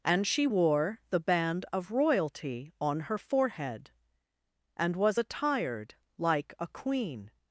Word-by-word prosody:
And 180 +4 +4
she 290 +8 +3
wore 175 - +3
the 180 - +2
band 170 0 +1
of 190 +1 -4
royalty 155 - +1
on 150 +1 0
her 215 +6 -3
forehead, 180 - -1 0.9
and 170 +1 +1
was 210 +4 +3
attired 235 - -1 0.2
like 165 -3 +1
a 170 - -4
Queen. 175 - -4
175 Hz, 130 wpm, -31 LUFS, 150-225 Hz, 0.9 s, And